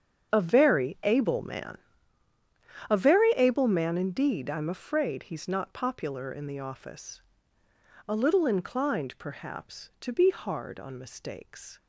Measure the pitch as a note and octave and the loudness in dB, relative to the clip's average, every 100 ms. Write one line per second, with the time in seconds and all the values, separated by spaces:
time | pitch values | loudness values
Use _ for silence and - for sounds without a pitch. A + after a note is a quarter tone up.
0 | _ _ _ A3 E3+ B3 D4+ D#3+ B2+ - | _ _ _ 0 4 6 6 4 0 -2
1 | G#3 B3 G3+ A#2+ - - - - _ _ | 2 2 2 -2 -4 -8 -10 -14 _ _
2 | _ _ _ _ _ _ _ - - G3+ | _ _ _ _ _ _ _ -18 0 4
3 | B3+ F#4+ A4+ E4+ B3+ B3+ B3+ F3+ E3 E3+ | 6 6 6 6 4 4 2 2 0 0
4 | F#3+ F#3 C#4+ F3+ B2+ D#3 D3+ D#3+ - D#4 | -2 0 0 0 -4 -4 -4 -6 -4 -2
5 | A3+ C#3 - D#3 - F#3+ - - B3+ - | -2 -4 -8 -10 -4 -4 -4 -6 -6 -4
6 | D3+ C3+ C3 - D3 C#3 C3+ C3 - - | -6 -6 -8 -8 -8 -8 -8 -10 -14 -16
7 | - - _ _ _ _ _ _ _ - | -18 -20 _ _ _ _ _ _ _ -20
8 | - G#3+ C4+ F#4+ D#4 F#3+ F#3 B3+ C#4+ G#3 | -6 0 2 4 2 0 -2 -4 -2 -2
9 | C#3 - D3+ - - - - - - _ | -4 -8 -12 -10 -12 -12 -14 -20 -20 _
10 | - A#3+ F#4 - G#3+ D3 - - - B2+ | -6 2 2 2 -6 -6 -6 -12 -12 -12
11 | B2+ - - F#2+ - - - - | -14 -12 -12 -12 -16 -20 -20 -20